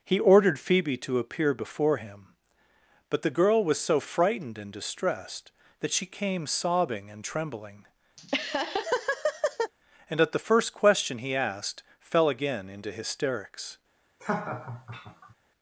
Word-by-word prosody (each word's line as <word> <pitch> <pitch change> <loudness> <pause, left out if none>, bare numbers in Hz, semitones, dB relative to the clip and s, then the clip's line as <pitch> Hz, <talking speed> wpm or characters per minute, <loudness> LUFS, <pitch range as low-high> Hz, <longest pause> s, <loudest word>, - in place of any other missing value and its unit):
He 185 +1 +1
ordered 195 -7 +8
Phoebe 175 -7 +2
to 125 0 -2
appear 145 +5 0
before 150 +1 0
him; 100 -4 -16 0.8
but - - 0
the - - +1
girl 210 +6 +4
was 150 -6 +1
so 145 - +2
frightened 170 - -1
and 100 -1 -12
distressed, 105 - -5 0.3
that - - -3
she 195 - +1
came 190 -5 -4
sobbing 130 - 0
and 105 0 -16
trembling, 105 -9 -7 2.2
and, 160 0 -3
at 160 -1 +5
the - - -2
first 225 0 +3
question 195 - +4
he 135 +2 -3
asked, 100 -7 -3 0.2
fell 165 -2 +3
again 135 -7 -3
into 100 +1 -10
hysterics. - - -5
145 Hz, 125 wpm, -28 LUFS, 110-180 Hz, 2.2 s, ordered